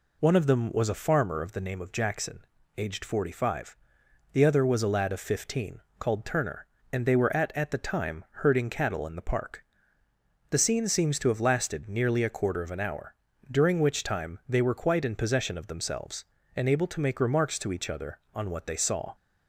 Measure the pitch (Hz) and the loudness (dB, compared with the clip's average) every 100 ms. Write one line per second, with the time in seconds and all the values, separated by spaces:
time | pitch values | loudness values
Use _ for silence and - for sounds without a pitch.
0 | _ _ 156 180 143 127 117 - 110 98 | _ _ 4 6 6 2 2 0 0 0
1 | - 156 104 80 82 - 92 95 87 - | 2 4 4 -2 -4 -6 -6 -6 -6 -2
2 | 110 - - - _ _ _ - 107 95 | -2 -2 -8 -10 _ _ _ -6 -6 -6
3 | - 110 85 - 120 78 58 - _ _ | -4 -2 -2 -2 -2 -2 -8 -20 _ _
4 | _ _ _ 135 143 143 131 120 110 101 | _ _ _ 4 6 6 4 4 2 2
5 | 98 95 - 104 - 131 107 - _ _ | 0 -2 -4 -4 -4 -8 -8 -12 _ _
6 | - 110 - 165 104 - - _ _ 131 | -2 -2 -2 -4 -4 -8 -16 _ _ -2
7 | 123 127 123 151 160 147 151 135 - 190 | 4 4 4 2 0 -2 -4 -4 -2 -2
8 | 80 80 - - 147 127 120 - 139 87 | -4 -6 -14 0 2 4 0 -2 -2 -2
9 | 78 80 - 123 - - _ _ _ _ | -6 -6 -2 -2 -4 -16 _ _ _ _
10 | _ _ _ _ _ 147 - 226 220 - | _ _ _ _ _ 0 2 2 0 2
11 | 160 143 127 110 120 123 - 76 107 104 | 2 2 0 2 2 2 -2 -6 -4 0
12 | 123 120 113 - 101 87 85 90 101 76 | 2 2 0 0 -2 -2 -4 -4 -4 -6
13 | - _ _ _ - 131 165 175 151 - | -12 _ _ _ -2 2 4 4 2 2
14 | - 98 82 87 - 123 123 117 165 170 | -4 -4 -4 -12 0 2 2 2 0 0
15 | 135 107 113 127 - 87 - 82 - 69 | 0 -2 0 0 -2 -8 -8 -8 -6 -6
16 | - - - _ _ - 127 139 175 - | -8 -14 -16 _ _ -2 2 2 0 -2
17 | 143 - 120 151 151 - 107 90 - 78 | -2 0 2 2 0 -2 -4 -4 -4 -6
18 | 71 - _ - 101 82 - 80 - 95 | -8 -12 _ -8 -6 -6 -6 -2 -2 -2
19 | - - _ _ | -6 -14 _ _